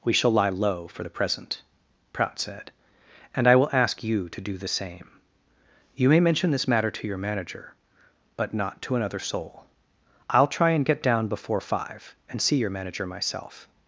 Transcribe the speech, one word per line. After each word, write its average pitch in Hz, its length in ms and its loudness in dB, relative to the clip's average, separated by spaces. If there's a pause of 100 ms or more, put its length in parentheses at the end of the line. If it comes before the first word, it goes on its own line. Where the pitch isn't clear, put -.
"We 117 100 2
shall 120 180 4
lie 104 180 4
low 92 380 -2
for - 160 -10
the 92 80 -8
present," - 520 -4 (520)
Prout - 260 -2
said. - 320 -12 (600)
"And 123 120 2
I 123 100 10
will 131 180 6
ask 123 280 2
you 104 280 -2
to - 100 -10
do 98 160 -6
the 95 120 -8
same. 90 440 -8 (840)
You 131 160 2
may 156 120 8
mention 170 300 2
this 135 180 0
matter 110 220 2
to - 160 -10
your 98 100 -4
manager, 101 580 -6 (640)
but 107 180 -2
not 101 280 -2
to 131 120 -2
another 101 240 -2
soul. - 460 -8 (640)
I'll 131 180 6
try 165 240 2
and 151 140 2
get - 180 0
down 117 240 2
before 104 340 -2
five - 540 -6 (140)
and 117 120 -6
see - 160 2
your 110 140 0
manager 95 360 -6
myself." - 600 -8 (200)